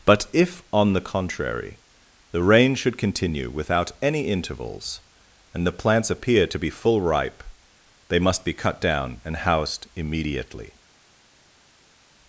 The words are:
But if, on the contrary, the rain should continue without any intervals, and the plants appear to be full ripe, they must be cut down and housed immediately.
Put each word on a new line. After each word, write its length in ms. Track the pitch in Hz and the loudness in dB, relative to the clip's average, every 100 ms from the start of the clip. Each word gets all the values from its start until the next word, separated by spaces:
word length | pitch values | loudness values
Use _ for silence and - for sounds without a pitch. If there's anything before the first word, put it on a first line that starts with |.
But 240 | - 104 - | 6 4 4
if, 300 | 151 175 - - | 2 2 -2 -2
on 200 | 107 104 | 2 4
the 80 | 95 | 2
contrary, 760 | - 98 90 - 65 58 50 - _ _ _ _ _ | -2 -4 -4 -4 -4 -6 -10 -16 _ _ _ _ _
the 120 | 87 | 0
rain 320 | 90 110 131 | 6 6 6
should 220 | 127 131 - | 2 -2 0
continue 540 | 104 - 90 76 62 | -2 0 -2 -2 -4
without 400 | 71 73 87 87 - | -6 0 0 0 -2
any 200 | 139 156 | -2 -2
intervals, 800 | 113 95 - 64 58 50 - - _ _ _ _ _ | -2 -4 -4 -8 -10 -10 -12 -14 _ _ _ _ _
and 140 | - 87 | -4 -4
the 40 | |
plants 380 | 87 113 110 110 | 0 2 2 2
appear 380 | - - 113 82 | -4 2 4 4
to 120 | 80 | 0
be 120 | 78 | -6
full 300 | - 117 110 | -2 0 2
ripe, 420 | 87 76 65 - - - _ _ _ _ _ | 2 0 -2 -8 -20 -20 _ _ _ _ _
they 100 | 87 | 2
must 240 | 92 90 | 2 0
be 100 | - | -4
cut 280 | - 101 - | -2 -4 -2
down 400 | 87 73 65 60 | -2 -2 -4 -10
and 140 | 82 80 | -10 -4
housed 500 | 90 80 73 - - | 0 0 0 -8 -12
immediately. 800 | - 78 80 76 67 58 60 52 _ _ _ _ _ _ _ _ _ _ _ _ _ _ _ | -10 -6 -4 -4 -6 -8 -14 -18 _ _ _ _ _ _ _ _ _ _ _ _ _ _ _